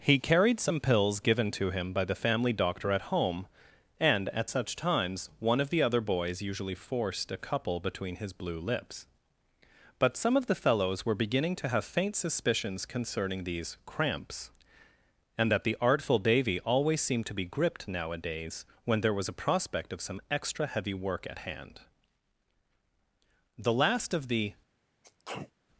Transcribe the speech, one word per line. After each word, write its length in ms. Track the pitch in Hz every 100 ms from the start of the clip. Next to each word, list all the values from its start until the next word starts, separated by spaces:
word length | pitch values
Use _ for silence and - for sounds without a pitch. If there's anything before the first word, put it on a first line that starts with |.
He 160 | - 139
carried 420 | - 165 214 233
some 200 | - 160
pills 400 | 135 113 101 104
given 320 | 117 110 104
to 180 | - 95
him 240 | 92 90
by 120 | 95
the 100 | 95
family 380 | 92 120 113 123
doctor 360 | 104 90 87 101
at 240 | 98 -
home, 340 | 185 104 87 98 _ - _ _ _
and 300 | 160 107 98
at 200 | - 113
such 300 | 131 117 -
times 520 | 170 147 92 92 - -
one 180 | 110 123
of 120 | 143
the 120 | 170
other 160 | 127 120
boys 420 | 104 90 87 90
usually 340 | 101 95 95
forced 580 | 92 - 123 104 - -
a 40 | 113
couple 440 | - 147 - 87
between 340 | 92 - 95
his 180 | 90 104
blue 280 | - 87 82
lips. 460 | 87 123 - - - _ _ _ _ _ _ _ - _
But 160 | 127
some 220 | - 233 262
of 100 | 247
the 80 |
fellows 500 | 185 143 110 92 95
were 100 | -
beginning 420 | 104 107 127 160 185
to 120 | 131
have 140 | 113
faint 320 | - - 196
suspicions 720 | 202 165 - 127 110 107 92
concerning 580 | - 123 117 - 95 95
these 340 | 90 85 80 -
"cramps;" 680 | - - 151 76 64 - - _ _ - - _ _ _ _ -
and 140 | 113
that 140 | 104
the 120 | - 107
artful 380 | 120 143 - 117
Davy 420 | 104 123 120 90
always 400 | - 127 151 156
seemed 260 | - 120 110
to 80 |
be 100 | 98
gripped 440 | 90 - 170 - -
nowadays 760 | 90 82 85 85 80 80 - - _
when 160 | - 107
there 120 | 110
was 140 | 101 95
a 140 | -
prospect 500 | - 180 - 87 -
of 100 | -
some 200 | - 95 _
extra 360 | 147 - -
heavy 280 | 147 110 95
work 340 | 95 95 90 -
at 80 | 60
hand. 420 | - 78 71 - - _ _ _ _ _ _ _ _ _ _ _ _ _ _ _ _ -
The 100 | 113
last 400 | 117 156 233 -
of 160 | 170 127
the 280 | 117 104 - _ _ _ _ _ _ - - - _ _